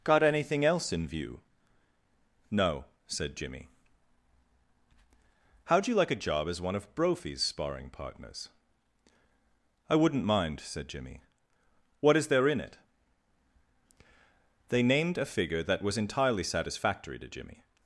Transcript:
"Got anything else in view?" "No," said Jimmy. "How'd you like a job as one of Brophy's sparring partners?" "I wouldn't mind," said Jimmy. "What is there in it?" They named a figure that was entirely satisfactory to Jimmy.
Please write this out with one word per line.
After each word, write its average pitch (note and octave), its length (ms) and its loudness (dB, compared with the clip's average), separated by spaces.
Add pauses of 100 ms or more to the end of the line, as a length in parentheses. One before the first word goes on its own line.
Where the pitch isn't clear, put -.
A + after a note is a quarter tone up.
"Got D#3 200 6
anything D3 420 2
else E3 260 2
in E2+ 160 -2
view?" C2+ 340 -8 (1080)
"No," F2 360 2 (220)
said C#2+ 280 -6
Jimmy. C2 320 -10 (2000)
"How'd F#3+ 220 4
you A#3+ 80 0
like F3+ 160 4
a C#3 40 2
job D#2 340 -2
as E2+ 100 -6
one F2+ 160 -2
of - 200 -8
Brophy's E3 480 -2
sparring C2+ 460 -6
partners?" - 600 -12 (1400)
"I D3+ 60 4
wouldn't D#3 300 4
mind," F2 340 2
said - 280 -10
Jimmy. B1+ 340 -12 (760)
"What D3+ 180 6
is D3 100 0
there C3 200 4
in D3 120 2
it?" - 180 -10 (1900)
They B2 120 2
named D3+ 360 2
a - 80 -2
figure E2 380 -2
that F#2 180 0
was G2+ 160 -2
entirely A2 460 0
satisfactory E2 760 -4
to C2 80 -16
Jimmy. - 360 -16 (220)